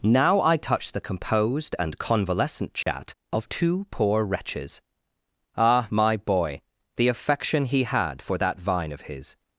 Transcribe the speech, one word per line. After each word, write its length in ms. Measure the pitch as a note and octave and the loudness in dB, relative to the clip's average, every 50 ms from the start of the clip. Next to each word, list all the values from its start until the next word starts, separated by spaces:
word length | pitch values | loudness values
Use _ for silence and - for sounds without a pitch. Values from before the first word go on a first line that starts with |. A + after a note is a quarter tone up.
| - | 4
Now 380 | G#2+ A#2 C3 C#3 E3 G3 G3 | 6 4 6 6 4 4 4
I 160 | - D#3 E3 | 4 4 2
touch 340 | D#3 - - - - - - | 2 2 -2 -2 0 0 -4
the 100 | - G2 | -4 -4
composed 720 | - - F#2+ F2+ - - A2+ G#2+ G#2+ A2+ C3 D3+ D3+ - - | -4 -4 -6 -6 -2 0 2 2 2 2 0 -2 -2 -2 -2
and 200 | - E2+ D#2+ D#2 _ | -2 -2 -4 -4 _
convalescent 720 | - - A#2+ G#2+ G2 F2 F2+ F#2 B2+ D#3 - - G2 - _ | -2 0 2 2 2 0 0 0 0 0 0 -2 -4 -6 _
chat 400 | - - - - - - - - _ _ _ | -4 -4 -4 -4 -6 -10 -14 -16 _ _ _
of 160 | - A2+ - _ | -4 -4 -2 _
two 360 | - - E3+ E3+ F3 F#3+ G3 _ | -2 0 0 0 0 -2 -4 _
poor 340 | - - A2+ G2+ G#2 A2 G#2+ | -2 0 2 2 2 2 0
wretches 560 | - F#2+ - - - - D2+ C#2+ - - - _ _ _ _ _ _ _ _ _ _ _ _ _ _ _ | 0 -2 -4 -4 -8 -8 -6 -6 -6 -6 -8 _ _ _ _ _ _ _ _ _ _ _ _ _ _ _
"Ah, 340 | - A2+ A#2 B2 B2 A#2 G2+ | 2 4 4 4 2 0 0
my 260 | G#2+ G#2+ G#2+ A2 A2 | 2 2 4 4 2
boy, 460 | G#2 _ - G2 F#2 E2+ D2+ C#2+ C#2 _ _ _ _ _ _ _ | 0 _ 0 2 2 2 0 -4 -10 _ _ _ _ _ _ _
the 140 | - A#2+ B2 | 2 2 2
affection 560 | A#2+ - - - C#3+ - - - - D3 C#3 | 2 0 0 -2 -2 0 0 -2 0 0 0
he 180 | A#2+ C#3 C3+ B2 | 0 0 0 0
had 380 | - C3 A#2+ F#2 D#2 C2+ C2+ | 2 0 0 0 0 -4 -10
for 160 | - - F#2+ | -4 -4 -2
that 220 | F2 G2 F#2 - - | 0 0 -2 -2 -2
vine 340 | F2 G2 F#2 F2+ E2 D#2 C#2+ | -2 -2 -2 0 -2 -4 -8
of 80 | - | -10
his! 340 | - - D2 C2+ C#2 - - _ _ _ _ | -10 -10 -10 -10 -10 -12 -14 _ _ _ _